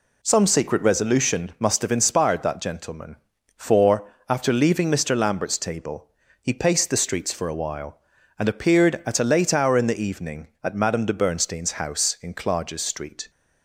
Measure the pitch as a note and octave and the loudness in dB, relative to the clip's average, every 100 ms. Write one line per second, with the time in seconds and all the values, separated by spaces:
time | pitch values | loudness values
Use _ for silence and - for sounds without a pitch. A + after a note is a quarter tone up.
0 | _ _ - A3 G3 - - A#2 G#2+ G2 | _ _ 2 4 4 2 2 2 4 2
1 | A2 C3 - F#2 F2 - A2 - G#2 A#2+ | 2 2 2 -2 -6 -2 0 0 -2 0
2 | - E3 C#3 F2 E2+ D#2 G2 E2+ - D#2+ | 2 2 2 2 -2 -4 -6 -8 -10 -12
3 | E2 D2+ _ _ _ _ - G#2+ G2+ G#2 | -14 -18 _ _ _ _ 4 6 6 4
4 | - _ - B2 - A#2+ D#3 F3 E3 C#3+ | -2 _ -4 -2 0 2 2 2 0 0
5 | - B2 G#2+ G2 E2+ - F#2 E2 D2+ D2+ | 0 0 2 0 -4 -6 -6 -8 -8 -12
6 | _ _ _ _ - B2 F3 F3 - B2+ | _ _ _ _ -6 0 2 2 0 -2
7 | - F#2 - - F2 D#2 D#2 D2 D2 - | -2 -4 -4 -6 -6 -4 -6 -6 -12 -14
8 | _ _ _ - G#2+ - E3+ E3+ E3+ C#3+ | _ _ _ -2 -2 0 2 4 4 0
9 | - - A#2+ D#3 F3+ D3+ C3+ B2+ A#2 G#2+ | -6 -2 2 2 2 2 2 2 2 -2
10 | G#2 F#2 E2 D2+ D#2 _ F2 G2+ G#2+ A2+ | -4 -6 -8 -10 -14 _ -6 0 0 0
11 | G#2+ G2 G2 E2+ - E2 E2+ - D2+ D2 | -2 0 0 0 -4 -4 -8 -6 -8 -2
12 | - - F2+ - G#2 E2+ E2 E2 - - | -4 -4 -12 -6 -2 -2 -4 -8 -8 -8
13 | D2+ - - _ _ _ | -10 -12 -16 _ _ _